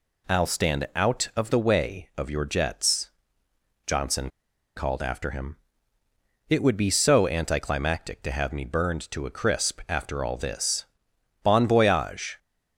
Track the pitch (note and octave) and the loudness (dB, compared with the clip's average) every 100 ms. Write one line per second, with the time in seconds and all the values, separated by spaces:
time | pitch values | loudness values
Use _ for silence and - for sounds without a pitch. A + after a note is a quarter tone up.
0 | _ _ - F#2 E2+ - E2+ C#2+ C#2+ - | _ _ -2 0 2 2 0 0 -2 0
1 | G#2 B2+ - - A2 B2 A2+ G2 C2+ F#2+ | 0 0 -4 -4 0 2 4 2 2 -8
2 | - - C#2 D2 D2 F2+ C#2+ - - - | -12 -8 -4 -2 -2 0 -2 0 -2 -2
3 | - _ _ _ _ _ _ _ - C#2+ | -6 _ _ _ _ _ _ _ -2 -2
4 | C#2 - C2 _ _ _ _ - C#2+ C2+ | 0 -4 -4 _ _ _ _ -6 -4 -2
5 | C2+ B1+ D2 C2+ C2+ D#2 _ _ _ _ | -4 -4 -6 -6 -8 -12 _ _ _ _
6 | _ _ _ _ _ D#3 C#3 G#2 G2+ - | _ _ _ _ _ 2 2 2 0 2
7 | - C3+ F#2+ E2 D#2 D2+ - D2 D2 E2 | 4 4 4 0 0 -2 0 -2 0 -2
8 | - - - C#2+ C#2 D2+ C2 D#2+ F2 E2 | -6 -10 -6 -4 -4 -4 -4 -2 -2 -2
9 | - - C2+ - A#2 D#2 - - - D2+ | -6 -8 -8 -2 -2 0 -2 -6 -6 -6
10 | - C#2+ B1+ B1+ C#2 - - - - _ | -4 -6 -4 -4 -6 -4 -4 -4 -8 _
11 | _ _ _ _ G2+ G#2+ A#2 A2+ G#2+ E2+ | _ _ _ _ 4 4 6 6 6 4
12 | G1+ G1+ - - _ _ _ | 0 -10 -12 -12 _ _ _